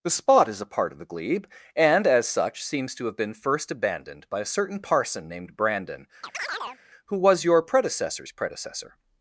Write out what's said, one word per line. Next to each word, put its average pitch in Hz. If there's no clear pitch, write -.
The 175
spot 233
is 101
a 101
part 87
of 69
the 82
glebe, 98
and 160
as 123
such -
seems 131
to 123
have 107
been 107
first 143
abandoned 82
by 98
a 104
certain 196
parson 120
named 85
Brandon, 92
who 202
was 180
your 170
predecessor's -
predecessor. -